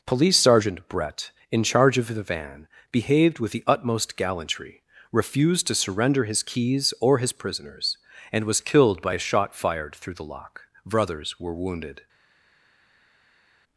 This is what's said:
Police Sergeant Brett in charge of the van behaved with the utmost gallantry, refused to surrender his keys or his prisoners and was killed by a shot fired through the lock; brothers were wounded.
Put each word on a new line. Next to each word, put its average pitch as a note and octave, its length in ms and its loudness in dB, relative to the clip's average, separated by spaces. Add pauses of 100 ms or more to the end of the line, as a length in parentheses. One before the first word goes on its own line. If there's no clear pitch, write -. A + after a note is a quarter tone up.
Police D#3 320 2
Sergeant G#2+ 520 4
Brett - 420 -6 (200)
in A2+ 120 2
charge B2 340 4
of A#2 160 -4
the G#2+ 100 -6
van D2+ 440 -10 (240)
behaved D3+ 480 2
with A2 120 -2
the - 160 -8
utmost A#2+ 480 0
gallantry, F#2 680 -6 (280)
refused D3 560 2
to A2 80 -2
surrender A#2+ 480 0
his G#2+ 200 -2
keys B2+ 580 -2
or C3 160 4
his A#2+ 160 -2
prisoners - 640 -8 (340)
and A2 140 -2
was G#2+ 160 0
killed A#2+ 400 4
by F#2 140 -2
a F2+ 60 -4
shot - 360 0
fired D#2+ 400 -4
through F2 200 -12
the - 80 -14
lock; - 380 -16 (240)
brothers F#2+ 540 -4
were E2+ 160 -6
wounded. E2 480 -8 (1700)